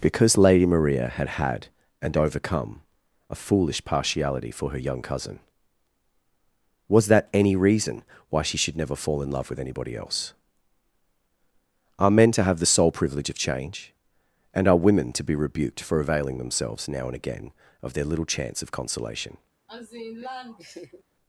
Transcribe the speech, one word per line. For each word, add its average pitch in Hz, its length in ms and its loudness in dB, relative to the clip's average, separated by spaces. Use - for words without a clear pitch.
Because - 340 4
Lady 95 300 8
Maria 71 440 2
had 67 200 -6
had, 65 380 -4
and 78 160 -2
overcome, 73 640 -2
a - 60 -10
foolish 90 500 0
partiality 69 640 -2
for 69 220 -8
her 69 80 -8
young 64 240 -6
cousin, - 360 -10
was 104 180 6
that 104 260 4
any 98 220 4
reason 95 480 2
why 76 120 0
she - 160 -4
should 76 180 -2
never 76 220 -4
fall 73 240 -4
in 69 80 -6
love 67 200 -6
with 67 100 -8
anybody 64 360 -8
else? - 380 -8
Are 101 120 6
men 113 220 8
to 110 100 0
have 90 160 2
the 82 80 2
sole 82 240 4
privilege 71 380 -4
of - 100 -10
change, 71 560 -6
and 95 140 2
are 90 80 8
women 85 360 4
to - 120 -6
be 78 120 0
rebuked 73 460 -4
for 80 180 0
availing 71 380 -2
themselves 62 500 -6
now 67 180 -6
and 64 80 -8
again 58 380 -10
of 64 100 -10
their 73 140 -4
little 80 200 -2
chance - 360 -6
of - 100 -12
consolation? - 680 -8